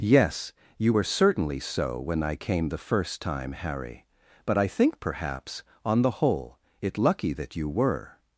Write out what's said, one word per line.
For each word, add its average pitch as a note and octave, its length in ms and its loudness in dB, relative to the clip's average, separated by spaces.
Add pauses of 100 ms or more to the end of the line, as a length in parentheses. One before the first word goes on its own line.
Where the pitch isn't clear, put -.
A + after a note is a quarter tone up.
"Yes, A2 480 4 (280)
you A2+ 160 4
were G#2+ 100 4
certainly E2+ 560 2
so C2 400 -4
when D#2 240 -2
I D2+ 140 -2
came E2 320 -2
the D#2 100 -4
first - 420 -2
time, C#2 300 -6
Harry; C#2 560 -8 (380)
but G2 140 2
I G2+ 100 4
think, C#4 320 2
perhaps, - 640 -6 (220)
on A2+ 160 4
the B2 180 0
whole, D2+ 380 0 (240)
it G2 160 -4
lucky A2+ 360 0
that C#2 220 -10
you D2+ 140 -4
were. E2+ 480 -2 (200)